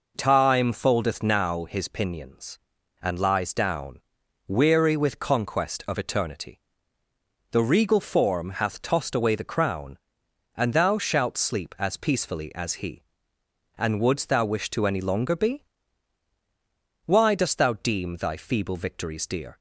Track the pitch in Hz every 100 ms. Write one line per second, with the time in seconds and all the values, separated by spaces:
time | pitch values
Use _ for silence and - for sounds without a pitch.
0 | _ - 135 135 135 127 123 117 135 117
1 | 113 - 107 104 90 87 82 101 - -
2 | 95 85 65 67 - - _ _ _ _
3 | 90 87 95 95 90 - 98 78 69 64
4 | _ _ _ _ - 101 151 160 160 156
5 | 143 - - 131 104 - 80 - - 98
6 | - 104 85 69 - - _ _ _ _
7 | _ _ _ _ _ 117 117 185 220 208
8 | - 175 110 90 87 98 104 - - 165
9 | - 127 113 107 95 - 156 80 69 -
10 | _ _ _ _ _ - 120 139 180 214
11 | - 147 123 - - 110 82 - 98 -
12 | - 131 - 82 78 - 87 - 92 -
13 | _ _ _ _ _ _ _ - 113 104
14 | 120 139 - 131 110 107 - - 104 98
15 | 92 98 127 170 220 285 _ _ _ _
16 | _ _ _ _ _ _ _ _ _ _
17 | - 196 220 196 180 - 131 113 - 101
18 | 87 85 85 80 - 117 90 92 92 -
19 | 82 80 - 90 64 -